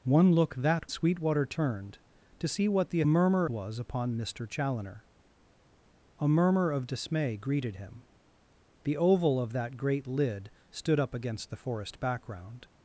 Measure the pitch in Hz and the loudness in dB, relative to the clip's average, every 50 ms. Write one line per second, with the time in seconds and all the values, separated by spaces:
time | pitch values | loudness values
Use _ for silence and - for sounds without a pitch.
0 | _ 127 135 156 180 185 170 165 160 - - 127 123 151 165 165 - - - - | _ 4 6 8 8 8 8 6 4 2 0 -2 0 0 0 0 -2 -8 -6 0
1 | - 170 180 175 160 156 151 147 139 131 - - 156 135 110 98 98 101 - - | 0 0 0 2 0 0 0 0 -2 -2 -2 0 0 0 0 -4 -8 -12 -16 -18
2 | _ _ _ _ _ _ - - - 156 - - 202 208 196 190 180 - - 165 | _ _ _ _ _ _ -10 -6 -6 -4 -2 0 0 2 2 0 0 0 0 2
3 | 151 151 156 170 180 185 190 185 175 147 117 107 95 104 110 120 120 - - 127 | 4 4 4 6 4 4 4 2 0 0 -2 -4 -6 -6 -6 -8 -8 -6 -4 -4
4 | 120 123 117 113 113 - - - 120 110 - - 139 139 131 113 98 98 - 110 | -2 -2 -2 -4 -6 -8 -8 -10 -10 -8 -4 -4 -2 -2 -2 -4 -6 -8 -12 -16
5 | _ _ _ _ _ _ _ _ _ _ _ _ _ _ _ _ _ _ _ _ | _ _ _ _ _ _ _ _ _ _ _ _ _ _ _ _ _ _ _ _
6 | _ _ _ - 151 147 151 165 175 185 185 190 180 165 147 139 127 120 131 - | _ _ _ -2 2 2 4 4 4 4 4 2 2 0 -2 -4 -4 -6 -8 -8
7 | - - 160 156 151 123 110 101 107 135 143 143 127 117 98 92 98 92 113 117 | -6 -4 -2 -2 -2 -2 -4 -4 -4 -2 -2 -2 -2 -4 -8 -10 -14 -14 -16 -20
8 | - _ _ _ _ _ _ _ _ _ _ _ _ _ _ _ _ 143 147 147 | -20 _ _ _ _ _ _ _ _ _ _ _ _ _ _ _ _ -4 0 2
9 | 170 180 196 180 175 151 131 127 123 110 117 127 117 117 135 117 131 139 139 143 | 4 4 4 6 4 2 2 2 -2 -2 -2 -4 -4 -4 -6 -4 -2 0 0 -2
10 | 135 127 127 139 147 123 104 98 98 107 - _ _ _ - - - - 156 143 | -2 -4 -2 0 0 0 -2 -6 -10 -14 -18 _ _ _ -18 -6 0 2 2 2
11 | 139 - - 123 117 123 110 104 - _ - - - 127 120 107 101 - - - | 2 -2 -4 -6 -4 -6 -6 -6 -8 _ -12 -10 -6 -6 -6 -6 -6 -10 -10 -4
12 | - 127 123 117 - - 104 87 87 101 117 123 - _ _ _ | -4 -4 -4 -4 -8 -12 -14 -12 -12 -16 -16 -18 -20 _ _ _